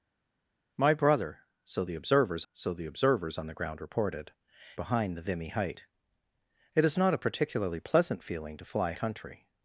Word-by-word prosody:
My 145 +3 +6
brother, 150 -1 +3 0.2
so 95 - -2
the 90 -1 -7
observers 95 - +3
so 90 - -4
the 85 -1 -8
observers 85 - +1
on 80 - -5
the 80 - -9
ground 80 -2 -6
reported, - - -4 0.4
behind 110 -8 -1
the 85 - -10
Vimy 85 -3 -4
height. - - -4 0.9
It 155 - +6
is 160 0 +4
not 185 0 +5
a - - +1
particularly 100 - -1
pleasant 165 - +3
feeling 75 -3 -8
to - - -15
fly 85 - -1
country. 110 +5 -7
95 Hz, 160 wpm, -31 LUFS, -, 0.9 s, My